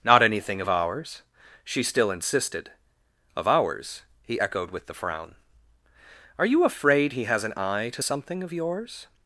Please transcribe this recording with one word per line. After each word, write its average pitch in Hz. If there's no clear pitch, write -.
"Not 117
anything 104
of 92
ours?" 92
she -
still 113
insisted. 92
"Of 85
'ours'?" 101
he -
echoed 92
with 90
the 87
frown. 82
"Are 170
you 302
afraid 143
he 123
has 110
an 107
eye 101
to 135
something 147
of 170
yours?" 175